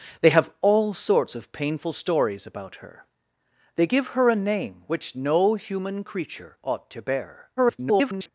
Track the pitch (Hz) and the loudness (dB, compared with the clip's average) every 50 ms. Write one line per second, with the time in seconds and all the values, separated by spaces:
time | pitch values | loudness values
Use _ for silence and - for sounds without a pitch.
0 | - - - - - 160 147 165 160 - _ _ - 202 208 220 214 214 190 - | -20 -20 -4 4 4 6 6 6 2 2 _ _ 2 4 4 4 2 0 -4 -6
1 | - - 202 160 123 - - 120 110 _ - - 147 147 156 151 - 170 147 - | 0 2 2 2 2 0 -8 -12 -12 _ -10 -6 -4 -4 -4 -4 -6 -8 -8 -4
2 | - 185 170 143 127 110 101 98 - 107 - 104 98 92 - - - 92 87 - | -2 0 0 2 0 0 -2 -6 -10 -12 -12 -12 -12 -12 -16 -18 -20 -20 -20 -20
3 | - _ _ _ _ _ _ _ _ _ _ _ _ _ _ - 170 165 247 269 | -20 _ _ _ _ _ _ _ _ _ _ _ _ _ _ 0 0 2 2 0
4 | 262 - - 254 254 240 233 208 196 202 214 202 147 101 90 - - - 160 156 | 0 0 0 2 4 4 4 2 0 0 -2 -2 -4 -6 -10 -16 -4 -4 -4 -4
5 | - - - 131 131 143 151 170 190 208 220 202 - - 196 190 185 196 196 202 | -4 -8 -8 -4 0 2 4 4 4 4 2 -2 -4 -6 -6 -6 -6 -6 -8 -8
6 | 196 - - 196 151 - - - 92 80 - _ - 135 123 104 _ _ - 120 | -10 -8 -8 -8 -8 -8 -10 -16 -16 -18 -20 _ -4 -4 -4 -4 _ _ -16 -10
7 | 104 - 135 135 101 82 73 - - _ _ 254 254 240 - - 247 - 214 196 | -4 -4 -4 -4 -4 -8 -16 -20 -20 _ _ 0 0 0 0 -2 0 2 2 2
8 | 185 - 196 190 185 - | 2 0 -2 -8 -8 -8